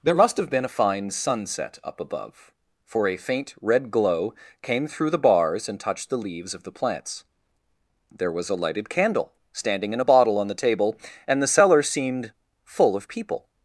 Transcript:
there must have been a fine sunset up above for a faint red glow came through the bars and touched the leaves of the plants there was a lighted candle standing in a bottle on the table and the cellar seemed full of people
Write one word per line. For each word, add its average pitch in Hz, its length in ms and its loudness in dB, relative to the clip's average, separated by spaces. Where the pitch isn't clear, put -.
there 160 120 4
must 208 220 4
have 175 120 -4
been 127 160 0
a 123 40 -6
fine 101 420 0
sunset 101 720 -6
up - 160 -12
above 62 520 -10
for 107 200 0
a 92 120 -2
faint - 420 -6
red 120 300 0
glow 101 440 0
came 131 260 -4
through 156 220 -4
the 165 80 0
bars 92 500 2
and 101 100 -8
touched - 300 -6
the 131 80 -4
leaves 90 380 -8
of - 80 -16
the 92 100 -14
plants - 520 -6
there 90 220 -4
was 85 160 -4
a 101 60 -2
lighted 87 340 -4
candle 185 460 -2
standing 101 400 -4
in 117 80 -4
a 127 40 -2
bottle 123 360 6
on 101 100 -2
the 101 60 -6
table 110 440 0
and 139 160 0
the 139 60 0
cellar 175 340 6
seemed 127 520 -6
full 123 280 2
of 101 140 -6
people - 400 -8